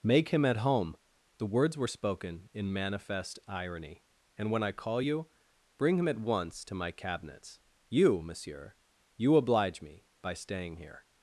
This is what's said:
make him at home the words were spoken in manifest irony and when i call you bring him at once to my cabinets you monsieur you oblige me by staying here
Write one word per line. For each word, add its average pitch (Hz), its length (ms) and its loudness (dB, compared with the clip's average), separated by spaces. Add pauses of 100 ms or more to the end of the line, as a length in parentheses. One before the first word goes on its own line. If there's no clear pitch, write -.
make 135 260 6
him 151 160 4
at 123 120 4
home 107 400 2 (400)
the - 80 -2
words 135 320 2
were 127 100 0
spoken 92 640 -6
in 101 200 -2
manifest 98 640 -4 (100)
irony 87 560 -8 (340)
and 107 120 -2
when 110 140 2
i 101 80 0
call 113 300 -4
you 151 300 -2 (480)
bring 170 220 4
him 175 80 2
at 123 120 0
once 104 460 0
to 101 100 -10
my 87 160 -2
cabinets 80 680 -8 (300)
you 123 320 4
monsieur 76 540 -12 (420)
you 135 180 4
oblige 113 460 4
me - 240 -16 (160)
by 90 140 -6
staying 90 420 -8
here 78 280 -16 (180)